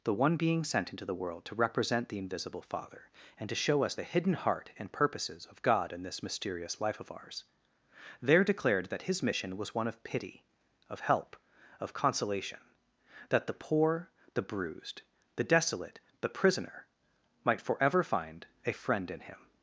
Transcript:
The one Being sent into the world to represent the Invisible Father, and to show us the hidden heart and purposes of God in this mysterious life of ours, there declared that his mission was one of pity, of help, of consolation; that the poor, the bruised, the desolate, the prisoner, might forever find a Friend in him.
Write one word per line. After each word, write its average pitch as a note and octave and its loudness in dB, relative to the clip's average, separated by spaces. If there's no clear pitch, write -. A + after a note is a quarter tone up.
The A2 2
one C#3+ 4
Being E3 2
sent G#2 0
into G2 -8
the F#2+ 0
world F2 -6
to - -10
represent A#2 2
the G#2+ -4
Invisible F#2 -6
Father, - -8
and G#2+ -6
to A#2+ -2
show D3 4
us A2 0
the G2+ -6
hidden F3 0
heart - 0
and G2+ -10
purposes - 0
of - -20
God G#2 4
in F2 -8
this F2+ -8
mysterious F2 -6
life G#2+ -2
of F#2 -12
ours, - -12
there D#3+ 6
declared A2 2
that - -6
his F#3 -2
mission G2 -2
was G#2 -8
one A2+ 0
of - -10
pity, - -6
of - -10
help, - 2
of G2 -6
consolation; G#2 -2
that - 2
the - -4
poor, D#3+ 0
the - 2
bruised, F#2+ -6
the - -2
desolate, A2+ 0
the - -2
prisoner, - 0
might A2+ 2
forever C#3 2
find D#2+ -4
a A#2+ 2
Friend G2 -2
in F2 -8
him. - -16